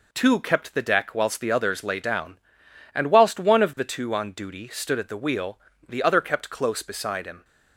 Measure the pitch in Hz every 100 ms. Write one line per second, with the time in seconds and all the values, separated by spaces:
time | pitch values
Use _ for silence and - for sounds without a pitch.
0 | _ - 254 226 - - - 139 117 101
1 | - 110 110 - 117 120 107 92 104 95
2 | 117 107 82 - _ _ _ - - -
3 | 143 214 220 - 185 226 196 139 123 -
4 | 123 107 104 92 98 92 117 - - 127
5 | 104 104 147 110 92 - _ _ - 120
6 | 151 180 - 147 - - 123 107 - -
7 | 110 95 90 87 _ _ _